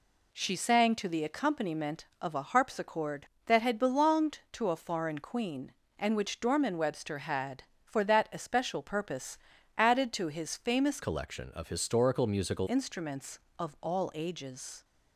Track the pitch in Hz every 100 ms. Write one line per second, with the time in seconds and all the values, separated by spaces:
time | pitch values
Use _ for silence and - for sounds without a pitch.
0 | _ _ _ - - 180 - 233 233 226
1 | 185 160 151 - 294 302 196 156 147 160
2 | - _ 175 151 139 247 269 - 170 165
3 | 151 143 - _ - 226 240 220 254 262
4 | 311 311 311 - _ - 208 160 - 165
5 | 160 151 - 240 202 139 139 _ _ -
6 | 208 214 202 - 240 294 262 175 151 151
7 | - 147 147 139 135 - - _ _ 226
8 | 196 214 - - - 247 - 160 - 202
9 | 202 131 - - - - _ - 226 247
10 | 254 - 165 151 156 - - 247 226 -
11 | - 76 69 - 62 - 80 85 - 117
12 | 127 127 117 101 92 98 95 262 262 -
13 | 156 139 - - _ - 165 - 165 185
14 | 175 156 165 156 135 131 - - _ _
15 | _